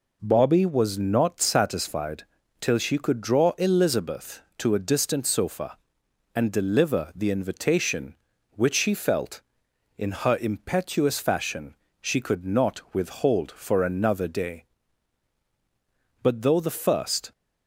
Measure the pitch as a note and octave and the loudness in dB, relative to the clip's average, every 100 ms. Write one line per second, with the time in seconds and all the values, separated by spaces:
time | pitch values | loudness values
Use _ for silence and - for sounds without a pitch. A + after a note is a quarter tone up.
0 | _ _ G#2+ A2+ C3 E3+ F#3+ C3+ A2 G2 | _ _ 2 6 6 4 2 2 0 0
1 | G2 A2 E3+ - - C3 G2+ F2 - D#2+ | 0 2 2 0 0 2 2 -2 -6 -6
2 | D2+ D#2 - _ _ _ - A#2 - C#3 | -6 -10 -16 _ _ _ 0 0 0 -2
3 | - A#2+ G#2+ C3 E3+ - F#3 F3+ F3+ A#2 | -2 -2 2 2 2 2 2 4 4 2
4 | D#2+ C#2+ - - _ - A#2+ G2+ F#2 C#3+ | -2 -10 -12 -20 _ -4 0 0 2 0
5 | - D3 - - F2+ - C2+ - _ _ | 0 -2 -2 -2 -2 -4 -12 -12 _ _
6 | _ _ _ A#2 A2+ G#2 G2 A2 E3 G#2+ | _ _ _ -2 0 0 2 2 2 0
7 | D#2 F2+ G#2 G2 F#2 - - E3+ - E2 | -4 -4 -2 -2 -4 -4 0 0 -2 -6
8 | C2+ - _ _ _ - A2+ - - G#2 | -10 -16 _ _ _ -2 0 2 -2 0
9 | - F2+ B1 - _ _ _ _ _ - | 0 0 -2 -12 _ _ _ _ _ -6
10 | G2+ F#2+ B2+ A#2 A2+ G#2 - F3+ - - | -6 -2 0 0 0 -4 -2 -4 -2 0
11 | C#3+ - - F2+ - D#2+ C#2+ - _ _ | 0 0 -2 -2 -4 -8 -12 -18 _ _
12 | - C3 - F#2+ F#2 G#2+ A#2+ - _ F#2+ | -4 -4 -2 -4 0 0 0 -2 _ -4
13 | F2+ - C#3+ G#2+ D2 - - G2 F2+ F#2 | -4 0 2 2 -2 -12 0 0 2 0
14 | A2 F#2+ F2 F2+ F2 E2 _ _ _ _ | 0 0 -4 -4 -6 -10 _ _ _ _
15 | _ _ _ _ _ _ _ _ _ _ | _ _ _ _ _ _ _ _ _ _
16 | _ _ B2+ A#2 B2 E3+ D#3+ - - G2 | _ _ 0 2 2 2 0 -2 0 0
17 | - - - _ _ _ | -2 -6 -8 _ _ _